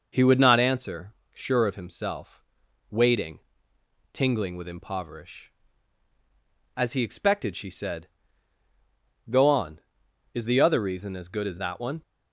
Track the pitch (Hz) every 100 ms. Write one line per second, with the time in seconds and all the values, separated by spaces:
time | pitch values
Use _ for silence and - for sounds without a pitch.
0 | _ - 127 127 135 120 127 131 - 85
1 | 98 _ _ - - 127 110 98 90 -
2 | 101 78 - _ _ _ _ _ _ 104
3 | 123 117 80 78 _ _ _ _ _ _
4 | _ - 131 117 95 90 87 87 - 95
5 | 82 78 - - - _ _ _ _ _
6 | _ _ _ _ _ _ _ - 123 135
7 | 113 - 202 202 107 87 95 - 98 85
8 | - _ _ _ _ _ _ _ _ _
9 | _ _ - 123 143 139 80 78 _ _
10 | _ _ _ 123 110 123 165 143 98 92
11 | 98 92 90 104 101 90 92 90 120 160
12 | _ _ _